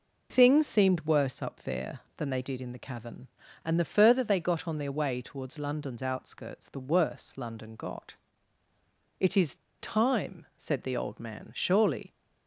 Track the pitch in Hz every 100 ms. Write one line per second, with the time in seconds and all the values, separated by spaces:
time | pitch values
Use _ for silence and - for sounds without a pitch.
0 | _ _ _ - 247 285 302 - 196 175
1 | 151 151 135 - 131 - - 127 131 -
2 | _ - 139 131 131 127 127 120 - 120
3 | 120 - 131 _ - - - 170 170 -
4 | 220 247 220 196 165 170 - 151 143 139
5 | 147 127 - 139 131 - 143 151 143 120
6 | 131 131 - - 110 110 - 135 131 175
7 | 160 - - - 120 113 110 110 - -
8 | - - _ _ _ _ _ _ _ _
9 | _ _ 185 202 160 - _ _ - 214
10 | 247 240 139 131 - _ - 135 131 123
11 | 120 107 117 104 - - - 196 208 120
12 | - _ _ _